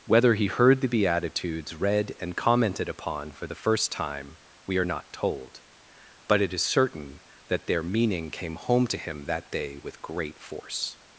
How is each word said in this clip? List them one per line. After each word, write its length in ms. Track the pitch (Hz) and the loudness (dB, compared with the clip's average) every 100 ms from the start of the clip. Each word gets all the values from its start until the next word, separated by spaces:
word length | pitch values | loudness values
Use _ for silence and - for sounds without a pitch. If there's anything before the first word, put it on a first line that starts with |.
Whether 280 | - 110 120 | 6 6 6
he 140 | 107 101 | 4 0
heard 340 | - 123 135 | 6 6 6
the 60 | 131 | 4
Beatitudes 880 | 113 95 85 82 - 87 80 76 | 2 2 2 -2 -4 -4 -6 -8
read 400 | 78 98 104 104 - | -2 0 0 -2 -6
and 160 | 87 | -6
commented 540 | 82 117 120 113 - 98 | 0 2 4 2 0 -6
upon 420 | 82 85 76 76 | -6 -6 -6 -8
for 140 | - 82 | -10 -8
the 80 | |
first 360 | 82 110 110 - | -2 0 2 0
time 460 | - 76 71 71 82 - - | -2 -4 -6 -10 -16 -20 -16
we 120 | - 92 | -2 0
are 80 | |
not 280 | 87 76 - | 0 -2 -8
told; 520 | - 98 73 64 - - - - - - - - | -4 -2 -2 -10 -18 -20 -20 -20 -20 -20 -20 0
but 140 | 104 | 2
it 120 | 95 | 2
is 100 | 90 | -2
certain 580 | - - 131 80 71 71 - - - | 0 2 2 -2 -12 -14 -20 -20 -4
that 200 | 90 - | -4 0
their 160 | 87 | -2
meaning 480 | 82 110 117 90 80 | 0 2 2 0 -4
came 240 | - 85 80 | -8 -8 -6
home 320 | - 123 127 | 2 2 2
to 100 | 90 | -2
him 280 | - 76 73 | -6 -8 -6
that 260 | 82 - | -6 -4
day 240 | 80 73 69 | -6 -4 -8
with 260 | 71 - | -12 -12
great 380 | - 82 78 - | -8 -6 -6 -8
force. 600 | - 78 - - - - - | -12 -12 -8 -8 -8 -10 -20